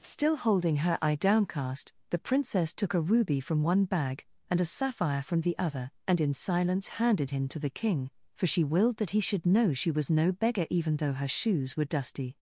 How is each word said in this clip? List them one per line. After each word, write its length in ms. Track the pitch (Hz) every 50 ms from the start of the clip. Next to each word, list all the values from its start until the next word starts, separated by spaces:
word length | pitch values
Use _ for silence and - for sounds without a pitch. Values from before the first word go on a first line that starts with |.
| -
Still 320 | - - - 294 311 320
holding 420 | 254 220 233 202 185 170 165 151
her 200 | 143 156 175 170 -
eye 140 | - 151 151
downcast, 800 | 147 - 190 214 220 208 - - 151 131 127 135 - - - _ - _ _
the 80 | -
princess 560 | 165 _ - 262 285 277 - - 190 165 160 -
took 220 | - 214 - -
a 40 | 175
ruby 400 | 156 170 220 240 220 - 143 139
from 220 | 135 - 165 151
one 240 | 151 160 180 196 196
bag, 400 | 185 196 165 143 131 131 - - - - - _ _
and 100 | 180 170
a 60 | 180
sapphire 560 | - - - 269 269 247 - 175 147 143 139
from 200 | 139 - 180 165
the 140 | 156 175 - -
other, 320 | 190 160 139 131 123 135 - - _
and 120 | - 180 175
in 140 | 156 143 143
silence 540 | - - - 175 175 180 175 185 190 190
handed 440 | - - - 233 240 220 156 143 135
him 200 | 139 135 135 131
to 100 | - 151
the 100 | 139 139
king, 400 | _ - - 220 185 139 127 135 _ - - - _
for 140 | - -
she 160 | 160 - 180 156
willed 340 | 139 151 175 214 247 220 -
that 120 | 214 -
he 80 | - 214
should 260 | 196 - - 175 -
know 280 | 175 185 226 240 180 139
she 180 | - - 170
was 180 | 143 151 143 -
no 220 | 160 156 160 180
beggar, 360 | 185 - 220 233 233 - 165 -
even 280 | 185 175 156 160 151
though 160 | 143 156 143 135
her 140 | 135 139
shoes 480 | 135 - - - 233 196 147 131 131 -
were 80 | 156 151
dusty. 520 | - - 143 131 - - - 131 127 - _ _ _ _